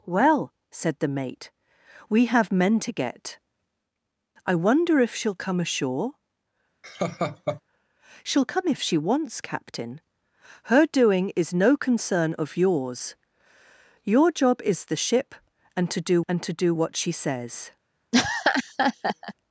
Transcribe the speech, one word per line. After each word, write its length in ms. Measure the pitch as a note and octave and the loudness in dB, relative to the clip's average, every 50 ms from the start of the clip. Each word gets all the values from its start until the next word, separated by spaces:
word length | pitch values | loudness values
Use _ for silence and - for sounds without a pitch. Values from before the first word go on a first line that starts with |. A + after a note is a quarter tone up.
| _ | _
"Well," 440 | - E3+ F#3+ A#3+ D4+ D#4 B3 D3 - _ _ _ _ | -2 0 4 4 4 4 2 0 -6 _ _ _ _
said 260 | - - - E3+ C#3+ _ | -16 -4 -4 -4 -2 _
the 80 | E3 C#3 | -4 -4
mate, 420 | C#3 C#3 C3+ B2 - _ - - _ _ _ _ _ _ _ _ - - - _ | -2 -4 -6 -6 -10 _ -20 -20 _ _ _ _ _ _ _ _ -20 -20 -6 _
"we 180 | G#3 A3+ B3 | 2 2 4
have 260 | A3+ A3+ A#3+ G#3+ - G3 | 4 4 2 2 2 2
men 260 | F#3 F3+ G3 A3+ G#3+ | 2 4 2 2 0
to 120 | - - - | -2 -4 -6
get." 460 | - C3 A#2+ - - _ - - _ _ _ _ _ _ _ _ _ _ _ _ _ _ _ _ _ _ _ _ _ _ | -4 -6 -6 -6 -12 _ -18 -18 _ _ _ _ _ _ _ _ _ _ _ _ _ _ _ _ _ _ _ _ _ _
"I 100 | - F#3 | -2 -2
wonder 460 | E3 E3+ G3+ B3+ D#4+ F4 E4+ D#4+ C#4+ | 2 2 2 4 4 4 4 4 2
if 120 | A#3+ A3 - | 2 0 -2
she'll 220 | - - A3 F#3+ | -6 -6 -6 -6
come 240 | - - G3 F#3 F3+ | -4 -6 -4 -2 -2
ashore?" 540 | E3+ - - - D3+ C3 B2+ C#3 G3 C4 - _ _ _ _ _ _ _ _ _ _ _ _ _ - - - - - - - - E3+ D3+ D3 _ _ - D3 - _ _ _ _ _ _ _ _ _ _ - - _ | -2 -4 -4 -4 -4 -4 -2 -4 -4 -6 -8 _ _ _ _ _ _ _ _ _ _ _ _ _ -20 -20 -8 -6 -6 -6 -4 -6 -6 -6 -6 _ _ -8 -8 -8 _ _ _ _ _ _ _ _ _ _ -20 -16 _
"She'll 200 | - - C#4+ B3+ | -2 0 0 0
come 220 | - - F#4 F#4 | 2 -2 -2 -2
if 160 | F4 B3+ - | -2 -4 -2
she 160 | - - F#3 D#3 | -2 -2 -2 0
wants, 420 | D3 F3+ B3 D4+ D#4+ A3+ - - | 0 0 0 0 -2 -6 -8 -14
Captain. 600 | - - - - _ - - - A#2 A#2 B2+ D#3+ _ _ _ _ _ _ _ _ _ - - - _ | -10 -8 -10 -10 _ -12 -12 -10 -10 -10 -12 -16 _ _ _ _ _ _ _ _ _ -20 -20 -20 _
Her 220 | - A3+ C#4 E4 | 2 4 4 4
doing 440 | D#4 - C4+ B3 A3 G3 F#3 F#3 G3+ - | 4 4 4 4 6 4 2 0 0 -2
is 180 | F3+ E3+ - F3+ | -2 -2 0 0
no 220 | F3+ F#3+ A#3 C#4+ | 2 4 4 4
concern 580 | - - C4+ A#3+ G#3+ - - G3+ F3 E3 D#3+ E3 | 4 2 0 0 0 0 -2 0 0 0 0 -2
of 220 | - D#3 C#3 - | -4 -6 -6 0
yours. 580 | E3+ F3+ F#3+ F3+ D3 C3 B2+ B2 - - - - _ _ _ _ _ _ _ _ _ _ _ _ _ _ _ _ _ | 0 2 2 2 0 -2 -4 -8 -10 -12 -14 -16 _ _ _ _ _ _ _ _ _ _ _ _ _ _ _ _ _
Your 300 | _ G3 G3+ C4 D#4 F4 | _ 2 4 6 6 4
job 280 | D#4 - C#4 B3+ B3 - | 4 2 2 2 2 2
is 240 | - G#3 F3+ - - | 0 -2 -2 -2 -4
the 120 | _ D#3 - | _ -6 -4
ship 380 | - - A#3 B3 - _ - - _ _ _ _ _ _ _ | -2 0 0 0 0 _ -18 -20 _ _ _ _ _ _ _
and 120 | F#3 F3+ E3+ | -4 -2 -2
to 120 | - F#3 | -2 -6
do 200 | E3 - F3+ F3 E3+ - | 0 2 2 2 2 0
and 120 | F3+ F3 | -4 -4
to 120 | - - | -4 -6
do 200 | E3 - F3+ F3 | -4 0 0 0
what 240 | E3+ D#3+ E3 - - | 2 0 -2 -2 -2
she 140 | - - F3 | -6 -6 -6
says." 640 | D#3+ - - D3+ C3+ B2 A#2+ A#2 - - - - _ _ _ _ _ _ _ _ - B3 - G#5 A#5+ - - C#4+ - C4+ - - - - C4+ C#4 - _ - G#3 G#3 _ - - - _ _ _ | -6 -4 -4 -4 -4 -4 -8 -10 -12 -16 -18 -20 _ _ _ _ _ _ _ _ 0 0 0 0 -6 -2 -2 0 0 0 -4 -6 -4 -2 -2 -2 -2 _ -6 -8 -6 _ -14 -20 -20 _ _ _